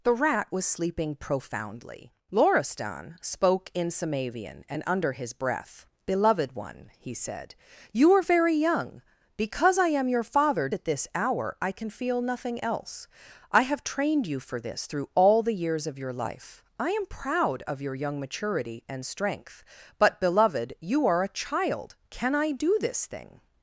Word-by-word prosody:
The 240 - +5
Rat 300 +5 +2
was 185 -1 -1
sleeping 165 -3 -2
profoundly. 120 -6 -7 0.2
Loristan 165 - +2
spoke 185 0 +1
in 175 -1 -1
Samavian 135 - -4
and 145 +3 -6
under 180 -4 +1
his 125 -3 -8
breath. 125 0 -5 0.2
"Beloved 205 +3 +3
one," - - -12
he - - -10
said. - - -7 0.4
"You 290 +11 +8
are 390 -1 +6
very 335 -1 +4
young. 325 +2 0 0.3
Because 300 - +3
I 370 -2 +5
am 275 -4 +1
your 245 -2 +1
father 285 - +2
at 190 - -5
this 150 -5 0
hour 250 +2 -1
I 185 - 0
can 220 +3 -8
feel 250 +2 -2
nothing 245 -1 -4
else. 230 - -5 0.4
I - - +8
have 285 +3 -2
trained 285 -1 +1
you 140 -3 -4
for 125 -1 -7
this 115 - -6
through 145 -3 -6
all 205 +5 +7
the 225 -5 -1
years 160 -2 -1
of 145 -4 -7
your 130 -1 -6
life. 125 - -9
I - - -1
am 415 +1 -1
proud 335 0 -1
of 140 -2 -5
your 140 -1 -5
young 145 +1 -4
maturity 135 - -4
and 130 -1 -8
strength 205 +8 -5 0.4
but 210 -1 +5
Beloved 185 - +3
you 255 - 0
are 175 +1 +4
a 195 0 -5
child! 335 +6 -2
Can 250 +3 -2
I 300 +1 +1
do 330 - +2
this 475 +2 -1
thing!" - - -14
200 Hz, 170 wpm, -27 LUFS, -, 0.4 s, You